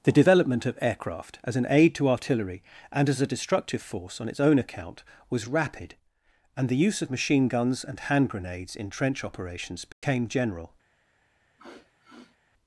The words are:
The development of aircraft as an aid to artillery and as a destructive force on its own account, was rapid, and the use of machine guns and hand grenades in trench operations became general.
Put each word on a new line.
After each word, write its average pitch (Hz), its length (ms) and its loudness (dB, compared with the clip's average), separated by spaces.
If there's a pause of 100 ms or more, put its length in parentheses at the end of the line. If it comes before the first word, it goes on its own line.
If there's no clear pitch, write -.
The 147 200 6
development 143 440 6
of 123 160 -2
aircraft 98 600 -4
as 117 140 -4
an 123 120 0
aid 156 280 6
to 139 120 2
artillery 113 540 -2 (300)
and 143 160 2
as 127 120 0
a 139 60 2
destructive - 560 -4
force 95 380 -12
on 113 80 -6
its - 100 -8
own 147 180 6
account, 87 460 -6 (260)
was 113 200 -4
rapid, 135 480 -6 (600)
and 131 120 -2
the 123 80 2
use 190 260 2
of - 80 -6
machine 131 380 2
guns 123 340 0
and - 160 -12
hand 139 300 2
grenades 90 480 -8
in 98 140 -10
trench 135 340 -4
operations 90 600 -10
became 123 440 -4
general. 104 440 -4 (1900)